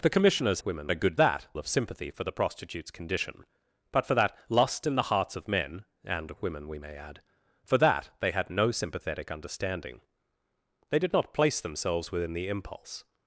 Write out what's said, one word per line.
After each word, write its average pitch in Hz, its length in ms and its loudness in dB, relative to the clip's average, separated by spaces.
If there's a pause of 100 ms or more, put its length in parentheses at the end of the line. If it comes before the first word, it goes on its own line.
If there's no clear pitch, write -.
The 165 80 4
Commissioners 147 540 4
women 78 280 -4
a 87 40 4
good 82 200 2
that 82 420 4
of 76 100 -8
sympathy 104 420 -2
for - 140 -10
the - 80 -4
prostitute's - 600 -4
condition, - 520 -6 (480)
but 135 140 0
for 139 80 0
that 110 240 4 (100)
"lust 120 380 4
in 143 80 0
the 131 160 0
hearts 98 260 2
of 90 120 -8
men," 87 360 -2 (200)
and 82 260 -4 (100)
women 76 280 -6
we 78 100 -8
may 73 180 -12
add, 73 260 -14 (420)
for - 140 2
that, 120 420 2
they 98 100 0
had 92 180 -2
no 104 220 2
sympathetic 82 640 -6
understanding. 78 680 -6 (920)
They 156 100 2
did 175 120 0
not - 220 0
place 151 260 2
themselves 85 520 -4
within 85 220 -2
the 90 140 -4
impulse. - 560 -8 (220)